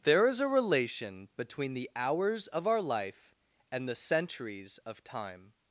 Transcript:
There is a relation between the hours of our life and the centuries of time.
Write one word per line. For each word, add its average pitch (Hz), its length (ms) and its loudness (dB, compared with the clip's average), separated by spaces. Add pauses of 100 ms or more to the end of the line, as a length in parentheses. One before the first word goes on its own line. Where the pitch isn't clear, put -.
There 175 240 8
is 254 120 2
a 277 80 2
relation 123 880 0
between 131 380 -6
the 127 200 -6
hours 180 520 0
of 170 180 -4
our 220 160 4
life 110 540 -4 (360)
and 127 160 -4
the 123 60 -2
centuries 113 840 -4
of - 240 -14
time. 98 500 -12 (160)